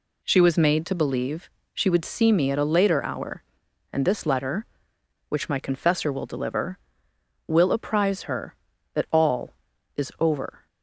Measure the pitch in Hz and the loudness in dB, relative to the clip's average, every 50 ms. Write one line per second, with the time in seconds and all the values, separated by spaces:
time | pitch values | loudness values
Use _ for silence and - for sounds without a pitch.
0 | _ _ _ _ _ - - 185 175 175 160 175 160 151 151 160 165 - 190 175 | _ _ _ _ _ 2 4 4 4 6 4 4 4 4 2 0 0 -2 -2 0
1 | 160 139 135 123 123 131 151 170 - _ _ _ _ _ _ - - 185 170 170 | 0 0 0 -2 -2 -4 -6 -8 -10 _ _ _ _ _ _ -2 0 2 2 2
2 | - - - - 226 226 220 180 139 135 135 143 147 151 160 175 196 202 165 139 | 0 -2 -2 2 2 4 4 4 2 0 0 0 0 2 2 2 4 4 2 0
3 | - - 135 131 - - - - _ _ _ _ _ _ _ _ _ _ - 139 | -2 -4 -6 -6 -8 -8 -10 -12 _ _ _ _ _ _ _ _ _ _ -4 0
4 | 135 165 214 - - 156 135 131 135 131 151 202 - _ _ _ _ _ _ _ | 0 0 0 0 0 -2 -2 0 -2 -2 -4 -4 -6 _ _ _ _ _ _ _
5 | _ _ _ _ _ _ - 143 - - 147 131 - - 131 - - 175 180 - | _ _ _ _ _ _ -4 -4 -2 -2 -4 -4 -2 -4 -6 0 0 0 0 0
6 | - 151 135 135 131 - - 127 127 120 113 110 123 180 185 _ _ _ _ _ | -2 -4 -4 -4 -6 -6 -6 -6 -6 -4 -2 -2 -4 -4 -8 _ _ _ _ _
7 | _ _ _ _ _ _ _ _ _ - 160 165 175 - - 226 - - - 208 | _ _ _ _ _ _ _ _ _ 0 2 4 4 4 2 -2 -2 -2 0 0
8 | 202 196 196 - - - 131 110 71 - _ _ _ _ _ _ _ _ _ 156 | 2 0 -2 -4 -6 -6 -6 -6 -6 -10 _ _ _ _ _ _ _ _ _ -6
9 | - _ - 160 160 147 123 123 - - _ _ _ _ _ _ _ _ _ - | -2 _ 2 2 4 2 0 -2 -6 -10 _ _ _ _ _ _ _ _ _ -6
10 | 139 - - _ 165 160 151 143 120 - - - _ _ _ _ | -6 -6 -4 _ 0 0 0 -2 -6 -10 -12 -18 _ _ _ _